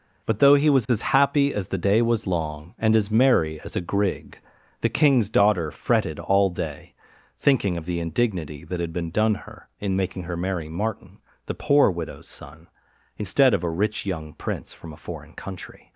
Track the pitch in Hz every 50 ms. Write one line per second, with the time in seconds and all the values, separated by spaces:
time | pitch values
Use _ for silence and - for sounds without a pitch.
0 | _ _ _ _ _ - 110 - 139 139 143 143 147 156 143 131 - - 123 107
1 | - - - 135 143 139 - 147 139 143 - 104 92 - - 90 82 98 101 113
2 | 120 117 117 113 - 95 90 85 78 78 76 76 76 85 - - 110 110 110 110
3 | 101 98 104 113 131 135 123 92 80 78 78 76 - 90 - 98 87 - - 101
4 | 104 95 76 71 78 - - - _ - _ _ _ _ _ _ - 117 - -
5 | 156 143 139 123 107 - - - 101 107 104 90 82 76 - - - - 120 110
6 | 98 92 76 71 82 - 98 98 101 95 87 95 85 78 71 76 85 - _ _
7 | _ _ _ _ _ _ _ _ - 143 135 120 - 98 87 82 80 87 87 85
8 | 82 82 82 - 120 117 98 87 78 73 76 73 80 82 92 85 85 82 82 87
9 | 85 82 80 107 107 113 101 - - - 78 - - _ _ _ 104 98 92 95
10 | 95 90 - 95 87 87 87 85 90 95 95 87 78 78 80 90 107 113 104 _
11 | - - - - _ _ _ _ _ - 110 - - - 143 147 135 104 87 85
12 | 80 73 71 69 - - - - - 71 73 78 82 _ _ _ _ _ _ _
13 | _ _ _ - 104 - - - 139 131 110 87 90 85 82 85 104 104 - -
14 | - 98 87 80 78 78 76 - - 110 101 76 69 - - - - 80 76 -
15 | - - 85 76 71 73 71 - - 98 95 87 - - - - - _ _